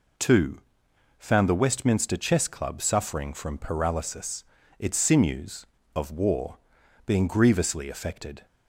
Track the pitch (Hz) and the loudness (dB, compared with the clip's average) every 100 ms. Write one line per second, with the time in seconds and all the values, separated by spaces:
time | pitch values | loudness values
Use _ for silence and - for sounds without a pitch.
0 | _ _ - 120 71 - _ _ _ _ | _ _ 4 4 4 -6 _ _ _ _
1 | _ _ - 107 95 90 131 - 127 110 | _ _ 2 4 4 4 2 2 2 2
2 | - 90 - 170 - - 71 76 - 104 | 0 -4 0 0 0 -6 -8 -6 -2 -2
3 | - 78 71 71 76 73 - 80 82 82 | -2 -6 -6 -8 -8 -8 -6 -2 -2 -2
4 | - - - - _ _ _ _ 98 - | -6 -10 -12 -12 _ _ _ _ -4 -2
5 | - 156 85 65 92 - - _ _ - | 4 4 4 0 -10 -16 -20 _ _ -8
6 | 73 78 101 71 65 - _ _ _ _ | -6 -2 -2 -2 -6 -16 _ _ _ _
7 | - 98 92 107 120 92 82 80 69 - | -2 0 2 6 6 6 0 -4 -10 -8
8 | 82 - 73 71 _ _ | -10 -10 -14 -14 _ _